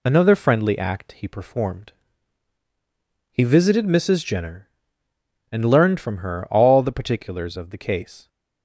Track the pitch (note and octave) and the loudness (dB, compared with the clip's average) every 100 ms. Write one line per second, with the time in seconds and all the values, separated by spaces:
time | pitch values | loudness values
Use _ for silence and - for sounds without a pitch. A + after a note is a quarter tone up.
0 | B2 D#3 F3+ G3+ - A2+ G#2+ G2+ F#2 F#2+ | 2 4 4 4 2 0 0 -2 -4 -6
1 | - - G2+ - - B2 G2+ F#2 G#2+ _ | -10 -14 -12 -12 -10 -6 -6 -6 -16 _
2 | _ _ _ _ _ _ _ _ _ _ | _ _ _ _ _ _ _ _ _ _
3 | _ _ _ - A#2+ D#3 F3+ G#3 G#3 E3+ | _ _ _ -2 4 4 4 0 0 -2
4 | F3+ F#3 - F#2 E2+ F2+ _ _ _ _ | 0 -2 -2 -6 -6 -14 _ _ _ _
5 | _ _ _ _ _ A2+ A#2 C#3 F3+ F#3 | _ _ _ _ _ -4 2 4 4 0
6 | - G2 F#2 F2 - G#2+ B2 C3+ C3 B2+ | -6 -8 -8 -8 -2 4 6 4 2 -6
7 | - A#2 - F2+ F2 F#2 F2+ G2 - F#2 | -6 -6 -6 -8 -8 -10 -14 -12 -6 -6
8 | F2+ - _ _ _ _ | -6 -20 _ _ _ _